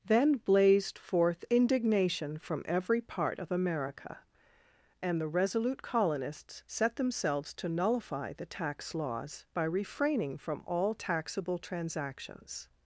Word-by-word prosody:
Then 265 +7 +5
blazed 195 -2 +6
forth 170 -1 +1
indignation 220 - +3
from - - -5
every 185 +7 +1
part 235 - -2
of 185 -2 -8
America, 165 -7 -2 0.8
and 175 -3 -1
the 155 - -1
resolute 195 +10 0
Colonists 155 - -1
set 230 +1 0
themselves 155 - -1
to 175 - -5
nullify 175 - -1
the - - -10
tax 155 -2 -6
laws 145 -3 -5
by 165 -2 0
refraining 195 - -1
from 150 -1 -6
all 190 +5 0
taxable 180 0 -3
transactions. 165 -6 -7
180 Hz, 120 wpm, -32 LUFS, 155-220 Hz, 0.8 s, blazed